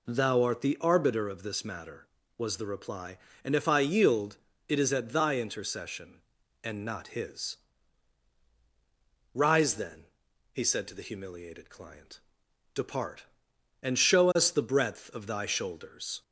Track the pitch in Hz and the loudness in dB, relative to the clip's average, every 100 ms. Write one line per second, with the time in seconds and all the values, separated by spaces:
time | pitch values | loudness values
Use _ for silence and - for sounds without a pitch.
0 | - 120 135 127 123 117 139 - 165 175 | -2 0 4 4 4 2 0 0 4 4
1 | 139 110 104 92 101 95 107 87 82 71 | 4 0 -4 -6 -6 -6 -8 -10 -12 -16
2 | _ _ _ - 113 104 104 98 - 98 | _ _ _ -6 -6 -4 -6 -6 -8 -8
3 | 90 95 - - - 147 165 147 143 202 | -10 -14 -20 -12 -2 0 2 2 4 4
4 | 180 113 104 - _ _ - 143 135 135 | 4 4 -2 -12 _ _ -2 2 2 0
5 | 117 147 156 131 107 - 95 98 85 - | 0 0 2 0 -4 -6 -8 -8 -8 -12
6 | 85 90 _ _ _ _ 113 104 107 101 | -14 -20 _ _ _ _ -8 -6 -6 -6
7 | - 120 98 - - - _ _ _ _ | -6 -6 -6 -8 -10 -10 _ _ _ _
8 | _ _ _ _ _ _ _ _ _ _ | _ _ _ _ _ _ _ _ _ _
9 | _ _ _ 120 147 160 147 104 90 - | _ _ _ 2 6 6 4 0 -8 -10
10 | - _ _ _ _ - 117 113 95 98 | -20 _ _ _ _ -4 -2 -2 -6 -12
11 | - 101 95 87 85 80 - - 80 76 | -10 -10 -10 -12 -14 -16 -18 -18 -18 -18
12 | - - _ _ _ _ _ - 123 135 | -20 -20 _ _ _ _ _ -8 -6 -4
13 | 95 - - _ _ _ _ _ 131 123 | -6 -8 -20 _ _ _ _ _ -2 2
14 | - 185 180 175 165 156 117 135 117 - | 6 8 6 6 4 2 2 2 2 -2
15 | - 120 104 104 101 - 98 85 - 92 | -14 -12 -8 -6 -2 -2 -4 -6 -14 -12
16 | - - _ | -10 -10 _